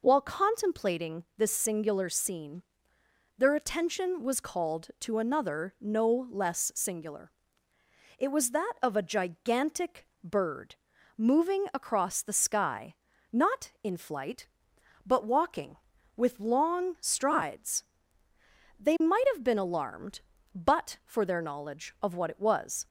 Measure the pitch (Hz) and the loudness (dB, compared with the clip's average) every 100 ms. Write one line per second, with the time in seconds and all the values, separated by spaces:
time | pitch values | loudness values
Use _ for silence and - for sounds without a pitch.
0 | 240 277 269 - 392 466 403 - 202 170 | 8 6 4 0 2 2 0 0 -2 -2
1 | 165 165 - - 214 - 226 214 214 196 | -4 -8 -12 -2 0 2 0 0 2 0
2 | 180 - - 175 147 175 _ _ _ _ | 0 -2 -4 -6 -10 -14 _ _ _ _
3 | _ _ _ - 262 294 - 330 339 - | _ _ _ 2 4 4 -2 -2 -2 -2
4 | 370 359 240 269 - 180 160 160 - - | -2 -2 -2 -4 -4 -4 -2 -4 -8 -12
5 | - 220 226 302 196 151 180 _ 208 220 | -4 -2 0 0 -2 -4 -6 _ -2 2
6 | 226 240 254 196 180 170 - - - 175 | 4 2 0 -2 -2 -2 -4 -4 -6 -6
7 | 156 143 - _ _ _ _ _ _ _ | -10 -14 -18 _ _ _ _ _ _ _
8 | _ - 277 294 240 285 415 - 254 208 | _ -6 0 2 2 0 -2 -2 0 0
9 | 180 208 180 165 - 233 302 - 247 - | 0 -2 -2 -4 0 2 0 -2 -6 -8
10 | _ _ 175 208 175 131 - - _ _ | _ _ -2 0 0 -4 -14 -20 _ _
11 | _ - 220 294 339 392 403 269 - 214 | _ 0 4 4 4 0 -2 -6 0 0
12 | 175 - - 202 - 214 170 104 127 - | 0 -2 -4 -2 0 2 0 -2 -10 -20
13 | _ _ _ 233 359 523 - _ 208 175 | _ _ _ 2 2 0 -8 _ -6 -6
14 | - 147 139 165 - _ _ _ _ _ | -6 -8 -8 -10 -16 _ _ _ _ _
15 | 190 254 214 269 339 - 139 156 _ _ | 0 0 4 2 2 -6 -12 -18 _ _
16 | _ - 247 247 214 247 320 349 359 339 | _ 0 0 0 0 2 2 0 -2 -4
17 | - - 277 - 156 - - - _ _ | -4 0 2 0 -2 -8 -6 -8 _ _
18 | _ _ _ _ _ _ _ _ 214 330 | _ _ _ _ _ _ _ _ 2 4
19 | 320 403 554 392 240 220 185 170 123 - | 2 4 2 0 0 0 0 -2 -4 -8
20 | - - _ _ _ 185 165 - - - | -14 -14 _ _ _ 0 4 4 0 -18
21 | _ 233 190 175 160 147 147 147 - _ | _ -2 0 0 -2 -8 -10 -12 -14 _
22 | 208 175 165 - 214 190 - - - | -4 -2 -4 0 2 2 0 -8 -8